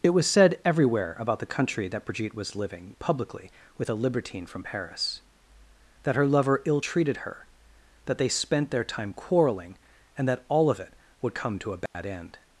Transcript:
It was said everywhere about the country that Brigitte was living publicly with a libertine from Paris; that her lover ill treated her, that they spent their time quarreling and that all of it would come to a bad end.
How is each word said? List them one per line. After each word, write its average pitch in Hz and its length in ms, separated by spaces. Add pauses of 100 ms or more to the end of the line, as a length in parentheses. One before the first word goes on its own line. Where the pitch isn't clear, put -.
It 175 120
was 165 120
said 190 380
everywhere 117 540
about 113 180
the - 160
country 117 360
that 104 160
Brigitte 107 280
was 104 220
living 95 420
publicly - 540 (260)
with 127 100
a 117 60
libertine 110 540
from 92 160
Paris; - 640 (800)
that 135 120
her 143 100
lover 139 400
ill 147 160
treated 147 460
her, - 240 (560)
that 131 140
they 131 100
spent - 420
their 120 140
time 104 300
quarreling 107 640 (400)
and 131 100
that 127 200
all 156 200
of 101 120
it - 120 (300)
would 123 120
come 107 260
to 104 120
a 90 60
bad 87 260
end. 90 320 (240)